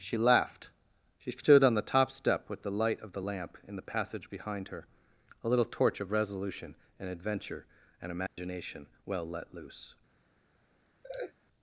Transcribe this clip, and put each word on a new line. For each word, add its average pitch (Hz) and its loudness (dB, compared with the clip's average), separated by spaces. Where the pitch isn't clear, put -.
She - -4
laughed. 113 2
She - -8
stood 143 8
on 123 6
the 104 2
top - 2
step - 0
with 101 -8
the 101 -2
light 110 0
of 92 -14
the 98 -4
lamp 95 -6
in 104 -10
the 95 -8
passage 107 -6
behind 101 -8
her, 85 -12
a 113 -2
little 120 4
torch - 2
of 98 -4
resolution 98 -4
and 95 -8
adventure 92 -6
and 90 -8
imagination 90 -8
well 90 -4
let 85 -8
loose. - -14